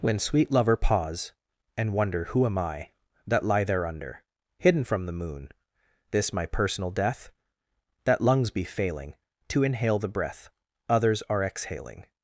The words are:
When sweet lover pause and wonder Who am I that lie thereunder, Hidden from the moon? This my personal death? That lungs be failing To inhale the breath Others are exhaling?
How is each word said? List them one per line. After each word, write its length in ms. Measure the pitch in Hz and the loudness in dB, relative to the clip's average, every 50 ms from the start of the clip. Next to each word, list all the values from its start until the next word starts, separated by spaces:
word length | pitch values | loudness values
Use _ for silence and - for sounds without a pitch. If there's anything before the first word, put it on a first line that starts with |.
When 160 | - 123 107 | 0 0 0
sweet 340 | 104 - - - 147 151 - | 0 -2 0 2 2 2 4
lover 240 | - 160 110 113 113 | 2 2 4 4 2
pause 600 | - - - 113 95 82 80 80 82 - - _ _ _ _ _ _ _ _ _ | 4 4 4 4 4 0 -4 -6 -8 -10 -12 _ _ _ _ _ _ _ _ _
and 140 | - 113 110 | -4 -2 0
wonder 320 | 101 104 107 98 90 85 82 | 2 0 0 0 0 -4 -4
Who 200 | - - 127 127 | 0 2 2 2
am 120 | 113 98 | 2 2
I 340 | 95 87 82 78 73 76 - _ _ _ _ _ _ _ | -2 -2 -2 -6 -8 -12 -14 _ _ _ _ _ _ _
that 160 | - 117 113 - | 0 0 0 2
lie 220 | 107 101 104 101 | 2 2 2 2
thereunder, 580 | 92 98 90 87 82 82 78 71 64 - - _ _ _ _ _ _ _ | 0 0 0 -2 -4 -6 -8 -10 -12 -14 -16 _ _ _ _ _ _ _
Hidden 280 | _ - 180 175 156 127 | _ 2 4 4 4 0
from 240 | - 110 95 92 | 0 -2 -2 -2
the 40 | 90 | -4
moon? 380 | 85 87 85 82 73 69 69 - - _ _ _ _ _ _ _ _ _ _ _ | -6 -6 -6 -6 -8 -10 -12 -16 -18 _ _ _ _ _ _ _ _ _ _ _
This 220 | - 104 101 - | -2 0 0 0
my 140 | - 92 85 | -2 -4 -4
personal 440 | - - - 104 95 - - 95 90 | -2 0 0 0 0 -2 -4 -6 -4
death? 400 | 92 98 98 110 120 - - - _ _ _ _ _ _ _ _ _ _ _ _ _ _ | -2 0 0 0 -2 -4 -14 -20 _ _ _ _ _ _ _ _ _ _ _ _ _ _
That 180 | _ 127 123 - | _ 0 2 4
lungs 300 | 113 120 131 135 123 107 | 4 4 4 4 2 0
be 140 | _ - 87 | _ -4 -6
failing 500 | - - - 101 90 80 71 69 73 - _ _ _ _ _ _ _ | -4 -2 -2 -2 -2 -2 -6 -10 -12 -16 _ _ _ _ _ _ _
To 140 | - 143 | 0 0
inhale 380 | 135 135 131 107 120 113 107 104 | 2 2 0 0 2 2 2 0
the 80 | 107 95 | 0 -4
breath 400 | - 98 82 69 - - - - _ _ _ _ _ _ _ - | -4 -4 -4 -4 -6 -12 -20 -20 _ _ _ _ _ _ _ 2
Others 340 | 117 113 113 113 110 104 - - | 2 4 4 4 2 0 -2 -2
are 160 | 107 101 95 | 0 0 0
exhaling? 600 | 95 _ - - - 87 - - 60 53 - - _ _ _ | -2 _ -8 -10 -8 -10 -10 -10 -14 -16 -18 -20 _ _ _